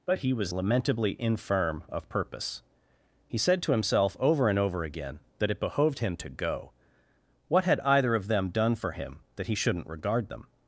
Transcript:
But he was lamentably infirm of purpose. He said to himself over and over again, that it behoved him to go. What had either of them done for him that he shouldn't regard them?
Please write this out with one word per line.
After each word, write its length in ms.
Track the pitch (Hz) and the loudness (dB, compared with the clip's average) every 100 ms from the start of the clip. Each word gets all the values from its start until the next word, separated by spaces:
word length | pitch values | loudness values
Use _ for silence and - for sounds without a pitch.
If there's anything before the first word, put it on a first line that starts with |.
But 140 | - 92 | 0 0
he 140 | 127 | 2
was 200 | 123 92 | 2 0
lamentably 640 | 90 95 123 127 117 107 - | 0 2 2 2 0 0 0
infirm 680 | 117 110 - 98 85 78 - | 0 -2 0 0 2 -2 -6
of 200 | 82 - | -8 -4
purpose. 540 | 104 - 58 - - _ _ _ _ _ _ _ | -6 -6 -8 -10 -10 _ _ _ _ _ _ _
He 100 | 113 | -2
said 260 | - 180 | 0 0
to 80 | 170 | 2
himself 460 | 117 104 110 98 - | 0 2 2 2 2
over 300 | 135 156 117 | 0 4 4
and 100 | 101 | 4
over 240 | 101 87 | 2 0
again, 360 | 82 78 69 73 _ _ | -4 -6 -8 -10 _ _
that 120 | 104 | -2
it 80 | 101 | 0
behoved 400 | 95 - 151 139 | -2 0 0 0
him 180 | 107 85 | -4 -4
to 120 | 69 | -8
go. 440 | 67 85 78 73 _ _ _ _ _ _ _ _ | -4 -2 -2 -8 _ _ _ _ _ _ _ _
What 180 | 175 | 0
had 160 | 180 147 | 2 0
either 340 | 139 139 127 | 4 4 4
of 120 | 113 95 | 0 2
them 220 | 107 95 | 0 2
done 260 | 110 113 | 2 2
for 160 | 117 92 | 0 -4
him 300 | 80 67 71 _ - | -6 -8 -10 _ -8
that 100 | 90 | -4
he 80 | |
shouldn't 320 | 107 123 87 - | 0 0 0 -6
regard 420 | 80 98 117 104 | -6 -2 -2 -2
them? 200 | 80 - _ | -12 -16 _